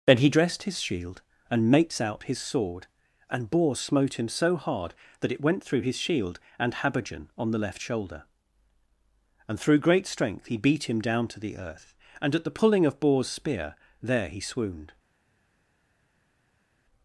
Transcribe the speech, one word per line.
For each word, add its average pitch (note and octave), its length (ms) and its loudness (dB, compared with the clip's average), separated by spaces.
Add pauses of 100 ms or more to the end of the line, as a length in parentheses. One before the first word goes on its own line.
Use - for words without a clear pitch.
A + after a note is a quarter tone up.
Then C3 100 8
he C#3 120 4
dressed D#3+ 340 2
his F3+ 160 -6
shield, F2+ 420 -8 (280)
and A2+ 200 2
mates D3+ 320 4
out G#2+ 220 -4
his B2+ 160 -6
sword, F#2 480 -4 (420)
and B2 200 -4
Bors E3 300 2
smote C#3 400 0
him A#2 80 -2
so E3+ 280 0
hard A2+ 380 -6 (260)
that - 120 -2
it B2 100 -6
went D#3+ 220 0
through B2+ 180 0
his B2 160 -4
shield G#2 420 -2 (200)
and A#2+ 140 -2
habergeon G2 640 -6
on A2+ 140 -2
the A2 80 -2
left G2+ 220 -6
shoulder. F#2+ 420 -8 (1200)
And G#2 120 -4
through D3+ 200 6
great F3+ 280 4
strength - 400 -4
he A#2 100 -2
beat C#3 320 2
him A2+ 120 0
down A#2 280 0
to - 100 -14
the G2+ 180 -8
earth, E2+ 360 -14 (280)
and C#3+ 140 0
at E3 80 -2
the D3+ 80 -4
pulling G#3 340 4
of C3+ 140 2
Bors' C3+ 300 4
spear E2+ 460 -6 (260)
there A2 280 -2
he G2 120 -10
swooned. F2 520 -6 (2000)